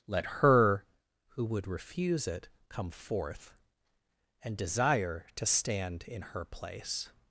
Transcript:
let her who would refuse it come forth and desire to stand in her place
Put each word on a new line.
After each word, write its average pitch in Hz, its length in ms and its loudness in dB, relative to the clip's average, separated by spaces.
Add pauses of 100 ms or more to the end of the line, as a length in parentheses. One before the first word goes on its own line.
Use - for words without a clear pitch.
let 95 180 0 (120)
her 117 480 8 (440)
who 120 160 -4
would 107 220 -2
refuse 165 600 -2
it 87 220 -6 (200)
come 95 200 -4
forth - 640 -6 (880)
and 110 140 -6
desire 95 760 0
to - 100 -4
stand 92 640 0
in 98 140 -8 (120)
her 87 120 -4
place - 680 -8 (180)